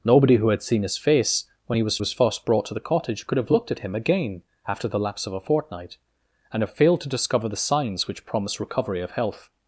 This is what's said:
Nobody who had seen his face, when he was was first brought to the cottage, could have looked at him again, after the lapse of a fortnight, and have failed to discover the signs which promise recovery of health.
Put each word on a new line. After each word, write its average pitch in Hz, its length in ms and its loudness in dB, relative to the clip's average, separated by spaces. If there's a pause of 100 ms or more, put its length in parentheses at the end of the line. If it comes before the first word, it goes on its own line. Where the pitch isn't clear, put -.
Nobody 127 340 8
who 107 120 2
had 104 140 0
seen 107 200 0
his 92 140 -4
face, - 480 0 (220)
when 123 100 -2
he 113 80 2
was 107 140 -2
was 104 140 -4
first - 340 0
brought 107 200 2
to - 80 -10
the 113 60 -6
cottage, - 460 -4
could 135 120 -2
have 117 120 -2
looked - 220 2
at - 80 -4
him 92 160 -8
again, 113 480 -2 (240)
after 101 200 -4
the 104 120 -2
lapse 101 260 -4
of 95 80 -8
a 95 60 -6
fortnight, 120 580 -4 (540)
and 110 100 -2
have 104 100 -2
failed 170 300 4
to 135 80 -10
discover 123 380 -2
the 104 80 -4
signs 123 520 -2
which - 180 -10
promise 101 340 -4
recovery 104 420 -4
of 90 100 -8
health. - 380 -6 (180)